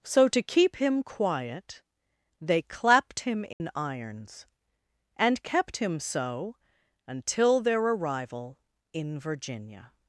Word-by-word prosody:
So 265 -1 +6
to 250 -1 +2
keep 345 - +3
him 270 0 +1
quiet 155 - -5 0.6
they 165 0 +2
clapped 245 +3 +4
him 220 -4 -4
in 165 -3 -9
irons 110 -7 -8 0.7
and 235 +4 +3
kept 360 +4 -1
him 180 -9 -3
so 135 - -5 0.5
until 230 - +2
their 225 -2 +1
arrival 135 - -3 0.4
in 150 -2 -6
Virginia. 130 - -10
165 Hz, 115 wpm, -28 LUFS, -, 0.7 s, So